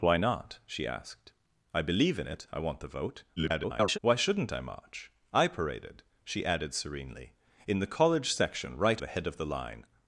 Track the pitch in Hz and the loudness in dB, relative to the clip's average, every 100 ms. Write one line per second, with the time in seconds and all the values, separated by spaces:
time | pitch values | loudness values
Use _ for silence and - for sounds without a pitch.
0 | 85 85 110 107 - - - - 62 62 | 6 6 4 0 -6 -18 -12 -6 -4 -6
1 | - - - _ _ _ _ 82 78 90 | -10 -18 -20 _ _ _ _ 0 2 4
2 | 170 113 69 78 - - 80 69 71 69 | 4 2 -4 -8 -6 -4 -2 -4 -8 -6
3 | 92 - - - 80 80 - - 101 - | -6 -6 -12 -4 0 0 0 0 0 2
4 | 113 120 - 202 117 62 64 50 - - | 2 4 2 0 0 -2 -6 -10 -14 -18
5 | - _ _ 113 170 - 80 58 - - | -18 _ _ 2 2 2 -2 -4 -10 -18
6 | _ _ - 104 90 85 76 - 76 71 | _ _ -8 -2 0 0 -2 -6 -6 -8
7 | 65 57 62 _ _ _ - 98 98 - | -8 -12 -16 _ _ _ 0 0 0 4
8 | 165 165 131 - 85 - - 62 107 110 | 4 4 0 0 0 0 -8 0 2 2
9 | - 92 85 - 76 67 60 57 - _ | -2 -2 -4 -4 -4 -4 -6 -12 -18 _